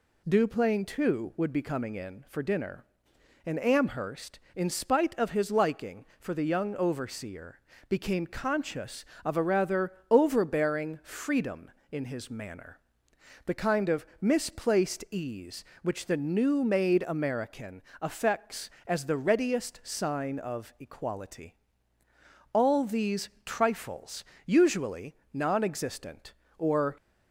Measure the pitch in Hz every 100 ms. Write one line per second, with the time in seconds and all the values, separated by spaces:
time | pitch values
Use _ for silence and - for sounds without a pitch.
0 | _ _ 165 202 226 220 233 208 196 -
1 | 285 127 113 - 160 139 - 139 113 104
2 | 92 95 - 151 139 196 98 92 _ _
3 | _ _ _ _ - 156 233 269 254 131
4 | 98 131 - - _ - 175 - - 262
5 | 330 - 226 208 202 214 175 139 107 92
6 | - _ - 160 151 175 208 202 180 143
7 | 127 - 113 90 85 - _ - - 190
8 | 202 185 165 - 254 294 - 139 98 -
9 | - - 151 156 165 196 185 190 185 -
10 | _ 240 311 254 170 151 151 151 156 156
11 | - - - 277 139 82 90 _ _ 147
12 | 127 131 - 113 104 85 85 - _ _
13 | _ _ - - - 170 220 214 185 156
14 | - - 196 302 - - - 202 185 -
15 | - 196 147 104 87 - - - 170 180
16 | - 160 147 185 262 285 247 190 185 180
17 | - 156 147 123 110 - 101 92 - -
18 | 156 - 226 202 - - - - - 175
19 | 135 147 143 220 254 247 - - - -
20 | 165 143 139 139 123 120 110 _ 135 -
21 | 127 101 95 - 85 _ _ _ _ _
22 | _ _ - - _ 214 262 285 240 220
23 | 208 202 - _ - - 226 220 - 85
24 | - - - - - 262 349 196 123 85
25 | 117 _ _ 139 147 202 208 147 135 -
26 | 92 76 - _ _ - 160 151 143 143
27 | _ _ _